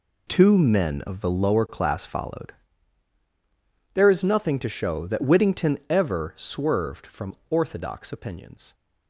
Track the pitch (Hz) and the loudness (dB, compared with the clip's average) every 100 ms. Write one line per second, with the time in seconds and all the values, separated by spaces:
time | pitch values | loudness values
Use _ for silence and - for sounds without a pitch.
0 | _ _ - - 196 202 139 104 82 71 | _ _ -4 4 6 6 4 4 0 -4
1 | - 92 90 90 98 107 110 - 80 76 | -8 -6 -4 0 2 0 -2 -2 -2 -2
2 | - - - - - _ _ _ _ _ | -6 -8 -8 -12 -16 _ _ _ _ _
3 | _ _ _ _ _ _ _ _ _ - | _ _ _ _ _ _ _ _ _ 4
4 | 202 185 185 214 170 139 113 - 95 78 | 4 4 2 0 0 -2 -4 -4 -4 -4
5 | 87 107 127 180 202 185 156 143 _ 180 | -4 -2 4 4 4 2 -2 -2 _ 0
6 | 156 87 78 - - - 147 113 76 69 | 0 -4 -4 -8 -8 -4 -2 -2 -4 -8
7 | - - 98 - _ 165 151 90 67 52 | -18 -10 -10 -10 _ -2 -2 -6 -10 -10
8 | - - 113 85 55 - - _ _ _ | -12 -12 -10 -12 -16 -20 -20 _ _ _